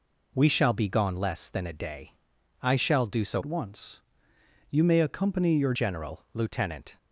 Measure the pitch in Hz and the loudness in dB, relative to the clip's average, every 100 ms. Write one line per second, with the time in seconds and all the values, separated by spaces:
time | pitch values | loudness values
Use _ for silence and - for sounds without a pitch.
0 | _ _ _ 127 147 - 135 104 101 110 | _ _ _ 2 2 4 2 2 0 2
1 | 98 90 98 85 - 95 87 78 82 71 | 0 0 -2 -2 -4 -4 -6 -8 -10 -10
2 | - _ _ _ _ _ 127 135 - 143 | -16 _ _ _ _ _ -2 0 2 0
3 | 117 113 101 101 90 170 104 104 - - | 0 -2 -2 -4 -4 -6 -8 -12 -16 -18
4 | _ _ _ _ _ _ _ 147 175 165 | _ _ _ _ _ _ _ 2 4 4
5 | 156 - 196 180 175 156 135 123 107 87 | 2 0 -2 0 2 2 2 0 -2 -2
6 | 76 - _ 113 113 - 95 76 - - | -8 -10 _ -4 -4 -2 -4 -4 -14 -20
7 | _ | _